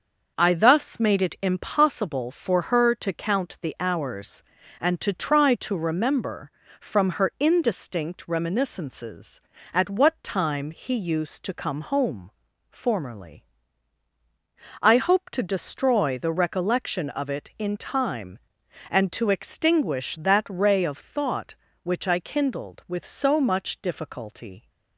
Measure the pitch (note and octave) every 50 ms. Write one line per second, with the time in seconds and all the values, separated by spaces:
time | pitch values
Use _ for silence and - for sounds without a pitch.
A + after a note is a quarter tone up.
0 | _ _ _ _ _ _ _ - E3+ F3 F3+ E3 G#3 A#3+ C#4+ D4 - - - -
1 | A3+ G#3+ G3+ F#3 F#3+ E3+ - _ - F#3 F#3 F#3 - - - - D4+ D4+ - -
2 | G#3 D3 D3 C3 A#2+ B2 - - - - F#3 F3+ D#3+ - B3 A#3+ A#3+ A#3+ A#3+ _
3 | - G3+ F3 - - - G#3 G3 F3+ - - _ - D#3+ - - F3+ F#3 F3+ E3+
4 | D3 C3 A2 G2 G2+ - - - _ _ _ _ - - - - - F3+ F3+ -
5 | - G#3 F#3+ - - - D4 D4+ D4 C#4 B3 - - - G3+ E3 D#3+ E3 D#3+ F3+
6 | G#3+ C4 D4 C4 D#3+ A#2+ G2+ D#2 B2 - _ _ _ - - _ - - - G#3+
7 | G3 F#3+ E3+ - G3 - _ _ C#4+ D#4 F4 F4 D4+ A#3 F#3+ - - - - E3+
8 | D3+ D#3+ F3 - - - E3 E3 E3+ E3+ F3+ A3+ C#4 - - - D#3+ C3 - -
9 | A#2+ A2+ F2 E2 - - - - _ _ _ - - - - F3 F#3 G3 G3 G3+
10 | C4+ D#4 - _ - - - G3 E3+ D#3 D3 C#3+ C#3 D3+ D#3+ - - - B3+ A#3
11 | F#3 E3+ D#3+ D#3 D#3 - - - - - F3+ - - E3 C3+ D3 D3+ - C#4 C#4+
12 | C4 G#3 B2+ G2 F2 F#2+ _ _ _ _ _ _ _ _ _ - - B3 A3 F#3
13 | D3 B2 A#2 G#2 F#2 E2 D2 - _ _ _ _ _ _ _ _ _ _ _ _
14 | _ _ _ _ _ _ _ _ _ _ _ _ - - - - - G#3+ A3+ B3+
15 | A#3+ - F#4 F#4 _ - - - F#3+ E3+ G3 F3+ - - - - C4 C4 B3 A3
16 | D#3+ C#3 C3 C3 D3 E3 D#3+ F3 F3 F3 - F#3+ F3 G3 A#3 B3+ _ - - G3
17 | D3+ C3+ - - C#3+ C3 C#3+ D3+ _ - _ - A3 G3+ G#3 - - - - C4+
18 | B3+ G3+ C#3 A#2 G2+ F2+ F2+ - _ _ _ _ _ _ _ - - - - F#3+
19 | G3 F3+ - - A3+ G#3 G3 - - - - - - D#4+ E4+ D#4+ B3 F3+ C#3 B2+
20 | - - - D#3 D3+ F#3+ G3 G#3 G#3+ - F#3+ F3 G3 G#3 G3+ G3 F3+ D3+ C#3 -
21 | - - - D4 D4 C4 E3 A#2 G2+ - - _ _ _ _ _ _ F3 F3+ -
22 | - G3 F3 F3+ _ - - D4 C#4+ C4+ A3 D#3 A2 F#2+ F2+ - _ - F3 F3
23 | - - - - - C4+ D4 D#4 C#4 A3+ F#3 F#3+ _ - - _ - F#3 D#3+ -
24 | D#3 _ - C3+ A2+ G#2 _ - B2 G2+ F#2 G2+ _ _ _ _ _ _ _